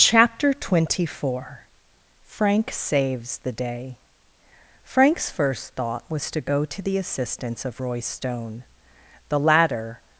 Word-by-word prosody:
CHAPTER 230 +5 +7
twenty 175 - 0
four 130 -2 -5 0.6
FRANK 215 +3 +1
SAVES 130 -4 -1
THE 130 - -3
DAY 125 +1 -7 0.9
Frank's 275 +6 +4
first 140 -5 -2
thought 120 -2 -4
was 155 -3 -3
to 155 - -2
go 145 0 0
to 150 +7 -8
the 195 0 -1
assistance 125 -9 -4
of 130 0 -7
Roy 125 -2 -3
Stone. 120 -1 -6 0.7
The 145 - +2
latter 140 -8 +3
140 Hz, 125 wpm, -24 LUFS, 125-180 Hz, 0.9 s, CHAPTER